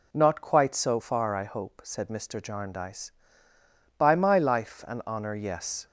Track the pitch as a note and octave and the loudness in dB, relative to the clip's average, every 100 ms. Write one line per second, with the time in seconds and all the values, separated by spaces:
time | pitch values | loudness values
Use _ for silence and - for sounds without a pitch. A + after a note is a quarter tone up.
0 | _ D3+ D3+ D3+ - D#3 C#3 - C3+ A#2 | _ 4 4 4 2 4 4 0 0 0
1 | - A#2+ A2 G2+ G2+ A2+ F#2+ - - - | 0 -2 0 -2 -6 -8 -10 -14 -12 -8
2 | G2+ A2 - A2 - G#2 G2+ F#2 F#2 G2+ | -6 -8 -8 -10 -8 -10 -8 -8 -10 -12
3 | - _ _ _ _ _ _ _ _ _ | -16 _ _ _ _ _ _ _ _ _
4 | D3 E3 G3 G3 C#3+ A#2+ A2 - - A#2+ | 4 6 4 4 4 2 -2 -16 -12 -10
5 | - A2 G#2 G#2 G#2 F2 - - - | -8 -8 -6 -6 -6 -6 -8 -10 -12